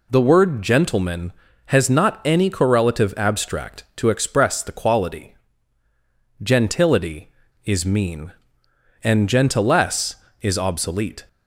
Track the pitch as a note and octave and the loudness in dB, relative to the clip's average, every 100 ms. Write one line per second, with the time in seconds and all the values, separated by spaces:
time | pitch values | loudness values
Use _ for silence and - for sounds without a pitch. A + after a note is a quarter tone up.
0 | _ B2+ B2 F3 F#3+ B2+ F#2 B2 F3+ G#2 | _ 2 6 4 4 -2 0 2 2 -2
1 | F2+ F2 F2 - _ _ - C3+ B2+ C3+ | -4 -6 -10 -14 _ _ 0 0 2 2
2 | G3+ - C#3+ E3 F#3+ - C3+ A#2+ A#2 A#2 | 0 -2 -2 0 0 0 2 4 2 0
3 | G2+ - G#2 G#2+ - D2+ B1+ - _ - | -2 0 -2 -2 -6 -8 -10 -18 _ -2
4 | A2+ G2+ - C#3 A#2+ - - - A2 A2+ | 0 0 -2 0 0 -2 -10 -4 0 0
5 | F2 D#2+ - _ _ _ _ _ _ _ | -2 -8 -18 _ _ _ _ _ _ _
6 | _ _ _ _ G#2 B2+ G#2+ - E3+ A2+ | _ _ _ _ 0 2 2 0 2 2
7 | E2+ D#2 - _ _ _ - G2 F2+ G#2 | -2 -10 -18 _ _ _ -4 -2 0 -2
8 | F#2 D#2+ E2 - _ _ _ _ _ _ | -2 -8 -16 -20 _ _ _ _ _ _
9 | A#2 G#2+ G2+ B2 C3+ A#2+ G#2 E3+ F2+ - | 0 2 2 2 2 0 2 2 0 -4
10 | - - _ _ G#2 F2+ F#2+ E2+ - F2+ | -8 -10 _ _ -4 -2 -4 -4 -6 -4
11 | G#2 - - _ | -6 -10 -20 _